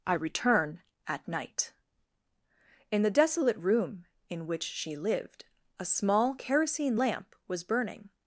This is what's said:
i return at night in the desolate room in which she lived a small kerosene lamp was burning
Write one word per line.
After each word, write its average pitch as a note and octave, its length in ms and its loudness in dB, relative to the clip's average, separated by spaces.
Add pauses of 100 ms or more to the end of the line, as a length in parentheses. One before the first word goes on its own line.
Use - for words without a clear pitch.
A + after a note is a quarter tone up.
i F#3 80 2
return D#3+ 680 0 (260)
at D3 200 -6
night - 460 -4 (1160)
in G#3 100 2
the G#3+ 100 4
desolate D4 460 4
room F3+ 480 0 (240)
in E3 180 -6
which E3 160 -4
she - 320 -8
lived F3+ 500 -4 (340)
a F#3 60 -4
small G#3+ 500 2
kerosene C#4+ 640 0
lamp A#3 400 -2 (120)
was F3+ 160 -4
burning A3 460 -4 (160)